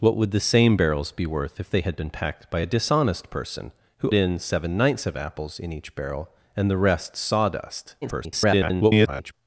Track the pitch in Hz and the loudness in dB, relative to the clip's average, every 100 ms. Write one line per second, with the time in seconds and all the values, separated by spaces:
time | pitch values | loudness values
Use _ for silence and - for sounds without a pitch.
0 | 113 110 107 101 - 120 117 98 82 73 | 4 2 0 0 2 4 4 4 2 2
1 | 73 - 82 78 71 - - 101 87 80 | -4 -6 -4 -2 -6 -8 -2 -2 -2 -6
2 | 78 - 80 - - 82 87 117 - 151 | -8 -6 -6 -6 -6 -4 -2 -2 0 0
3 | 127 87 - - - - - _ _ _ | 0 -2 -8 -10 -8 -10 -12 _ _ _
4 | - 104 92 87 - 90 85 92 135 120 | 0 2 2 0 -2 -4 -2 0 0 0
5 | - 69 73 - 76 - 87 78 - - | -4 -6 -8 -8 -10 -8 -10 -10 -10 -10
6 | 71 71 78 _ _ - 98 95 98 82 | -6 -8 -10 _ _ -2 0 4 4 2
7 | - - - 107 107 82 - - - _ | -2 -8 -2 0 0 -2 -10 -14 -16 _
8 | 131 64 82 - 107 98 80 90 104 110 | -8 -8 -6 0 4 4 2 4 6 6
9 | 110 69 - _ | 4 0 -12 _